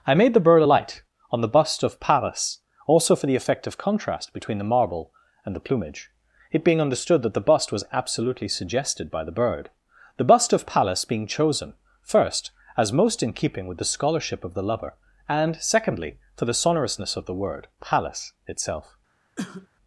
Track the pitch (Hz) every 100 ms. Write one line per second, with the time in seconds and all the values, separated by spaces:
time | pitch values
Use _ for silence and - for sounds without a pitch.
0 | - 147 247 226 165 165 147 135 - -
1 | _ _ _ 120 113 147 156 - 127 -
2 | - 143 104 - - - _ _ - 156
3 | - 180 143 123 - 131 - - - 214
4 | - 85 - - - 107 104 123 107 85
5 | 78 _ _ _ - 90 - 131 78 -
6 | - _ _ _ _ 156 175 160 147 123
7 | - 165 113 117 107 151 - 104 - 127
8 | - - 120 127 101 - 90 120 143 -
9 | 78 80 80 85 120 76 - _ _ _
10 | - - 120 233 - 190 - 151 104 92
11 | - 113 107 - 156 135 78 - _ _
12 | - 214 104 - - _ _ - 110 131
13 | 226 - 120 - 147 - 92 87 101 -
14 | 143 160 - - 90 98 98 113 69 _
15 | _ _ - 151 160 160 - 220 208 95
16 | - - _ - 120 120 170 170 120 -
17 | 92 - 80 92 98 73 - _ - 147
18 | 78 - - _ - - - 80 - _
19 | _ _ _ - 185 190 _ _